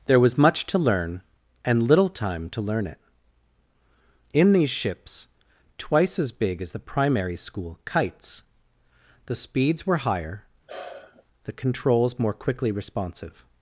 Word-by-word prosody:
There 130 -2 +7
was 125 0 +5
much 155 +3 +6
to 195 - +1
learn, 90 - 0 0.4
and 115 -1 +2
little 185 +6 +7
time 90 - -6
to 110 - -5
learn 105 0 -2
it. 75 - -14 1.4
In 175 +7 +7
these 170 -7 +5
ships, 100 - -4 0.5
twice 155 +5 +2
as 150 -9 -1
big 95 -6 -3
as 90 - -7
the - - -9
primary 130 -11 0
school 85 -2 -8
"kites," - - -2 0.9
the - - -4
speeds 150 +5 0
were 185 -3 +2
higher, 95 - -4 1.0
the - - -10
controls 125 -1 +1
more 110 -3 0
quickly 125 +1 -2
responsive. 95 - -7
120 Hz, 135 wpm, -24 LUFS, 95-140 Hz, 1.4 s, There